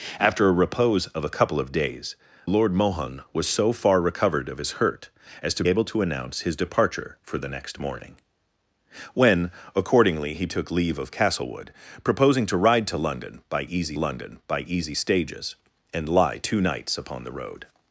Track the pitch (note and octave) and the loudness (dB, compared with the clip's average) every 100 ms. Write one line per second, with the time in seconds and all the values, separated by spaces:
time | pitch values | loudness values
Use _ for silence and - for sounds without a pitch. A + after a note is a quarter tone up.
0 | - - G2+ G2+ G2 F2+ F2 - A#2+ G2+ | -14 0 0 6 4 6 2 2 2 2
1 | - D#2+ D2 - - D2+ C2+ D#2 C2+ B1 | 0 -6 -6 0 0 2 -2 -2 -2 -6
2 | - - _ _ - G#2 A2 F#2 G#2 D#2+ | -14 -16 _ _ -2 2 2 2 2 0
3 | B1+ C2+ - - - - G#2+ - G#2 F#2 | -6 -8 -6 -4 -2 2 2 4 4 4
4 | F2 - G2+ D2+ C2+ C2+ D2+ - G2 - | 2 2 0 0 -4 -8 -8 0 -2 -2
5 | - _ - - E2 - F2+ F#2+ A2+ A2 | -20 _ -20 -8 -6 0 2 2 0 -2
6 | F#2 C2+ B1+ - F2 D#2+ F2 - G#2 - | -2 -4 -6 -6 -6 -4 -2 0 0 -2
7 | - - - D2+ C#2 C2+ - - C#2 B1 | -12 -18 -8 -8 -6 -10 -12 -8 -8 -8
8 | G1+ - _ _ _ _ _ _ _ - | -14 -20 _ _ _ _ _ _ _ -20
9 | - - B2+ F2 F2 - - - F#2 B2+ | -8 6 6 6 0 -6 -4 -2 4 6
10 | G2+ D#2 D2 D#2+ F2 - D#2+ F2 E2 C#2+ | 6 2 -6 -4 -4 -4 -2 0 0 -2
11 | C2 - G#2 - B1+ G#1+ - - - - | -6 0 0 0 -6 -8 -14 -20 -20 -4
12 | - G#2 C#3 C3 G#2 F#2 G#2+ A#2+ G#2 D#2+ | -2 4 4 4 0 4 4 4 0 -2
13 | D#2 C2 G1+ - _ D2+ C#2 F2+ D#2+ D2+ | -4 -4 -10 -16 _ -6 -2 -4 -2 -2
14 | D#2 B1+ G1+ - - D2 C#2 F2+ D2+ D2 | -4 -4 -12 -16 -6 -4 -2 -4 -4 -6
15 | - F#2 D2+ - - - _ _ _ E2+ | 0 0 0 -8 -12 -14 _ _ _ -6
16 | D2+ F2+ D#2 A1+ - G#2+ F2+ B1+ - - | 2 4 4 0 -4 0 0 -2 -6 -8
17 | - C2 A#1+ B1+ G#1 G1+ - _ _ | -8 -10 -10 -10 -12 -14 -20 _ _